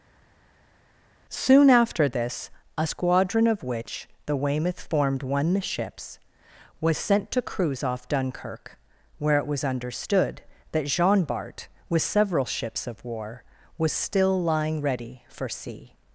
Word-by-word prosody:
Soon 275 +2 +7
after 235 - +6
this, 120 -1 -4 0.3
a 155 - +1
squadron 185 +7 +2
of 220 -8 0
which 120 -2 -6 0.2
the 145 - 0
"Weymouth" 150 +6 -1
formed 140 -4 0
one 140 +6 0
the 195 - +1
ships, - - -6 0.6
was 160 -1 +1
sent 200 -1 +1
to 250 - +1
cruise 155 - -3
off 125 -1 -3
Dunkirk, 130 -3 -5 0.4
where 150 -1 +2
it 145 - -1
was 145 -2 -2
understood 130 - -1 0.3
that 155 -3 0
Jean 180 +6 +3
Bart, 150 - -7 0.2
with 165 -2 +2
several 200 -10 +2
ships 115 +1 -4
of 120 -2 -9
war, 115 0 -8 0.3
was 160 -2 +1
still 190 -2 +1
lying 155 -2 0
ready 125 -3 -4
for - - -7
sea. - - -10
150 Hz, 140 wpm, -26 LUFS, 130-185 Hz, 0.6 s, Soon